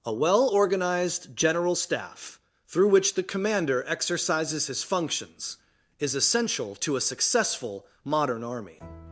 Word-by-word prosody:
A 115 - -5
well 185 - +3
organized 180 - 0
General 170 +4 +2
Staff, - - -5 0.3
through 190 +5 +3
which 195 0 +5
the 185 - -1
Commander 195 -10 -1
exercises 160 -2 -1
his 130 0 -3
functions, 175 -7 -4 0.4
is 145 -2 -2
essential 175 - +1
to 140 +6 -2
a - - -2
successful 100 -3 0 0.2
modern 140 -5 -1
army. 115 -10 -10
160 Hz, 125 wpm, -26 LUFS, 135-190 Hz, 0.4 s, which